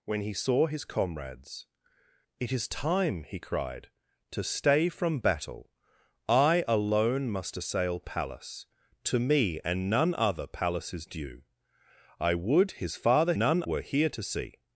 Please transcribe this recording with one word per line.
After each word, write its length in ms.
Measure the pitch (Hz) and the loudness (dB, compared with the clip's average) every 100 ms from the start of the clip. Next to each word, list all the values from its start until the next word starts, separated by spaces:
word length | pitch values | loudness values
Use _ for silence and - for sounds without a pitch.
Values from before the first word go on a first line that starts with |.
When 160 | - 104 | -4 -4
he 120 | 104 | -2
saw 340 | 101 - 127 151 | -2 0 2 2
his 180 | 151 | -2
comrades, 800 | - - 92 80 67 64 65 - - _ _ _ _ _ _ _ | -4 -2 0 -2 -8 -10 -14 -16 -18 _ _ _ _ _ _ _
'It 120 | 120 | -4
is 160 | 127 - | -2 -4
time,' 560 | - 147 185 185 90 | -4 0 2 2 0
he 160 | 80 92 | -4 -8
cried, 500 | - 80 67 64 - _ _ _ _ | -2 -2 -2 -6 -14 _ _ _ _
'to 120 | - | -6
stay 460 | - - 147 147 170 | -4 0 4 4 2
from 300 | - 170 147 | -2 -2 2
battle. 500 | 101 80 - 58 - _ _ _ _ _ - | 0 0 -4 -12 -14 _ _ _ _ _ 2
I 360 | 123 147 175 139 | 4 4 2 2
alone 640 | 110 104 104 113 135 131 | 2 4 4 4 0 -2
must 280 | 101 - 92 | -4 -4 -8
assail 420 | - 98 90 87 | -4 0 0 -2
Pallas; 680 | - - 69 65 - - - _ _ _ | -4 -4 -4 -6 -12 -16 -18 _ _ _
to 160 | - 123 | -2 0
me 400 | 127 151 104 78 | 2 2 2 0
and 260 | - 92 92 | -2 0 2
none 260 | 113 165 | 2 2
other 320 | 175 110 80 71 | 2 0 0 -6
Pallas 460 | - 90 87 - | -2 0 0 -4
is 120 | 85 | -10
due; 380 | - 80 69 60 _ _ _ _ _ - - - | -8 -8 -8 -12 _ _ _ _ _ -20 -20 -2
I 160 | 85 | 0
would 360 | 87 95 156 196 | 0 2 2 2
his 240 | - 85 | -2 -6
father 380 | - 113 131 165 160 | -2 2 4 4 2
none 260 | 117 170 | 2 2
were 160 | 85 76 | 0 -2
here 280 | - 139 156 | 0 0 0
to 120 | - | -2
see.' 360 | 98 82 58 - _ | -6 -6 -6 -12 _